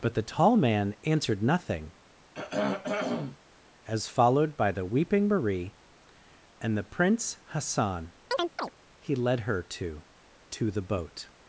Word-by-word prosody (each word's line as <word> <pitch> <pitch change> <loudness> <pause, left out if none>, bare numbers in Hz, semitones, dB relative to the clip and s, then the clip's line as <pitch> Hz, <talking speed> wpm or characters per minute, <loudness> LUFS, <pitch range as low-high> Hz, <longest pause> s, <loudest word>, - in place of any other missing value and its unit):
But 115 -1 -1
the 110 - +1
tall 205 +9 +5
man 105 - +3
answered 150 -10 +1
nothing, 110 - 0 2.0
as 110 -1 -2
followed 140 +5 +4
by 100 -7 +2
the 95 -2 -5
weeping 175 - +2
Marie 100 - 0 0.9
and 110 -2 -1
the 100 - -2
prince 215 +5 +1
Hassan, 95 - -2 0.9
he 145 -4 -3
led 125 0 +1
her 95 -4 -2
to 85 -3 -8 0.5
to 115 -3 -1
the 105 0 -3
boat. 90 -4 -6
115 Hz, 120 wpm, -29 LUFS, 100-155 Hz, 2.0 s, tall